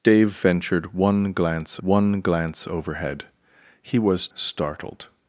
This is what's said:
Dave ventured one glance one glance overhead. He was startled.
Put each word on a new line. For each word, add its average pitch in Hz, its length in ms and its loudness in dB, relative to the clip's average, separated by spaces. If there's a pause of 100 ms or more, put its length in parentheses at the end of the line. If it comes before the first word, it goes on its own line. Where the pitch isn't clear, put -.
Dave 110 260 6
ventured 90 640 0
one 98 400 2
glance 82 480 -2
one 101 400 2
glance 82 460 -2
overhead. 78 600 -6 (560)
He - 160 -2
was 95 360 2
startled. - 760 -8 (200)